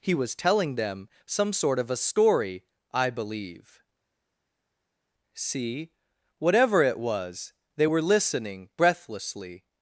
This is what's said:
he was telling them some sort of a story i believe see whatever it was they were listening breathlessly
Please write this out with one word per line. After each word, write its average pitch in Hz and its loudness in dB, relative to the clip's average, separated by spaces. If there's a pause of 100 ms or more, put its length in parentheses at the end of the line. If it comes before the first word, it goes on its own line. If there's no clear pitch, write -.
he 190 0
was 131 -2
telling 180 2
them 98 -4 (180)
some 208 -2
sort 135 0
of 120 -4
a 127 0
story 123 2 (260)
i 127 0
believe 107 -8 (1500)
see 131 -8 (460)
whatever 202 4
it 131 2
was 101 -6 (220)
they 151 4
were 156 2
listening 120 -2
breathlessly 104 -2 (180)